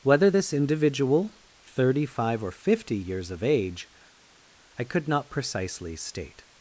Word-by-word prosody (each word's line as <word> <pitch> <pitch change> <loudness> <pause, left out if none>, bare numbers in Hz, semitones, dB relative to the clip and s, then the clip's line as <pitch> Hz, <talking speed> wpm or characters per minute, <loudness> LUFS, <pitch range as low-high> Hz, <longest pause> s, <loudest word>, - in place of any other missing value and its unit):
Whether 145 +9 +7
this 195 -4 +3
individual 150 +4 +2 0.3
thirty 130 +3 +2
five 115 -3 -2
or 90 -2 -5
fifty 205 - 0
years 95 -1 -6
of 90 - -10
age, 95 -10 0 0.9
I 120 - -2
could 160 +3 -2
not 145 -1 0
precisely 95 - -5
state. - - -9
135 Hz, 135 wpm, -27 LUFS, 100-150 Hz, 0.9 s, Whether